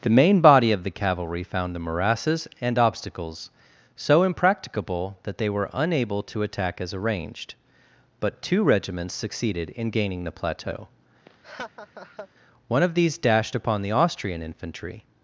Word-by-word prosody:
The 120 Hz, -, -1 dB
main 160 Hz, -, +7 dB
body 135 Hz, -8 st, +9 dB
of 100 Hz, -4 st, 0 dB
the 100 Hz, -, -4 dB
cavalry 90 Hz, -2 st, -3 dB
found 90 Hz, 0 st, -4 dB
the -, -, -6 dB
morasses 110 Hz, -, -1 dB
and 120 Hz, 0 st, -1 dB
obstacles 90 Hz, -8 st, -1 dB, 0.4 s
so 155 Hz, +5 st, +4 dB
impracticable 105 Hz, -, -1 dB
that 100 Hz, -, -8 dB
they 110 Hz, -2 st, -1 dB
were 100 Hz, -1 st, -2 dB
unable 125 Hz, -, -1 dB
to 105 Hz, +1 st, -7 dB
attack 100 Hz, -4 st, -4 dB
as 90 Hz, 0 st, -5 dB
arranged, 95 Hz, -5 st, -5 dB, 0.7 s
but -, -, -4 dB
two 195 Hz, +4 st, +1 dB
regiments 90 Hz, -, +1 dB
succeeded 100 Hz, -6 st, -4 dB
in 115 Hz, +6 st, -5 dB
gaining 100 Hz, -5 st, -2 dB
the 85 Hz, -, -6 dB
plateau. -, -, -7 dB, 1.8 s
One -, -, +2 dB
of 175 Hz, -1 st, +2 dB
these 170 Hz, -3 st, +2 dB
dashed 110 Hz, -1 st, +2 dB
upon 110 Hz, -3 st, -1 dB
the 100 Hz, +2 st, -4 dB
Austrian 105 Hz, -, 0 dB
infantry. 80 Hz, +1 st, -11 dB
105 Hz, 145 wpm, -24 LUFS, 90-125 Hz, 1.8 s, body